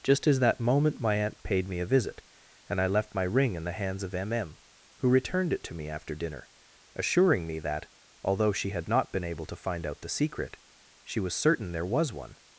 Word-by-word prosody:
"Just 140 0 +4
as 145 -4 +6
that 120 -1 +4
moment 140 +6 +3
my 110 -5 +2
aunt 105 +1 -2
paid 95 -2 0
me 90 -2 -4
a - - -1
visit, 130 +3 +1 0.5
and 100 - -1
I 95 - +3
left 105 +3 0
my 95 - +1
ring 115 +3 +2
in 85 -1 -7
the 85 - -3
hands 95 -1 -4
of 95 -1 -6
M 95 +4 -3
M, 110 -10 -3 0.4
who 125 - +3
returned 170 +8 +3
it - - 0
to - - -8
me 75 -2 -7
after 75 0 -7
dinner, 75 -4 -7 0.5
assuring 175 - +4
me 80 -1 -5
that, 75 -1 -4 0.4
although 105 +2 +2
she 100 - -1
had 85 -4 -5
not 125 +4 +2
been 95 -2 -2
able 85 -2 -6
to - - -9
find 85 -3 -4
out 75 -1 -6
the - - -10
secret, - - -2 0.5
she - - -4
was 90 -2 -1
certain 120 - +3
there 85 +1 -2
was 130 - +1
one. - - -12
95 Hz, 230 wpm, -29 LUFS, 85-125 Hz, 0.5 s, as